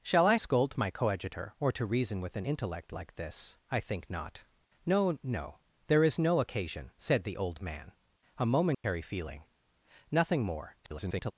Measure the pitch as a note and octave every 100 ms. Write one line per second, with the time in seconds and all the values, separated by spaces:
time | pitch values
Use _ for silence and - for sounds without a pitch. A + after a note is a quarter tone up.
0 | - F3 F3+ A3 - B2 C#3 - G2+ -
1 | A2+ F#2+ F#2 - F2+ - C#3 - G#2+ A#2+
2 | A#2+ G2+ F2+ G#2+ G2+ D3+ G2+ E2+ - E2+
3 | E2+ - D#2 - - - _ A#2+ - F#2+
4 | - F2 - - - _ _ _ - G3
5 | G3 D3+ C3 G#2 D2 - _ _ - D3+
6 | D#3+ - D#3+ E3+ A#2+ A2+ F2 - C2 _
7 | - B2+ F#2+ - F#2+ E2 F2+ D2+ - _
8 | _ _ _ - A#2 C3+ F3+ C3+ A2 E2+
9 | - F#2+ D#2 D2 - _ _ _ _ -
10 | _ D3+ E3 D#3+ G2+ D#2 - - - -
11 | F#2+ F2+ B2